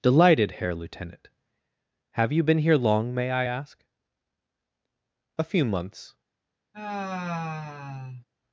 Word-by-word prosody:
"Delighted, 145 - +6
Herr 90 - -4
Lieutenant. 85 +1 -12 0.8
Have 115 +3 0
you 165 +2 +2
been 160 +1 +4
here 160 0 +5
long, 115 -1 +1
may 125 0 -2
I 130 0 0
ask?" 125 +3 -7 1.5
"A 160 - 0
few 160 -2 0
months." 95 -4 -6
125 Hz, 100 wpm, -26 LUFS, 105-155 Hz, 1.5 s, Delighted